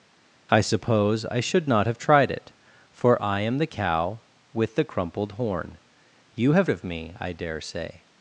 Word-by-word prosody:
"I - - +7
suppose 110 -1 +1
I 120 - -2
should 155 +7 +1
not 110 -5 +4
have 115 0 -2
tried 145 -5 +6
it, - - -8 0.4
for 120 -1 +3
I 100 -1 0
am 115 +5 -1
the 160 - +1
cow 95 - -2 0.3
with 110 -1 -1
the 160 - +2
crumpled 100 - -5
horn. 100 -6 -5 0.6
You 130 +6 +3
have 190 0 +4
of - - -1
me, 85 -3 -8
I 90 +1 -5
dare 80 -2 -7
say. - - -9
110 Hz, 175 wpm, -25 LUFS, 95-125 Hz, 0.6 s, I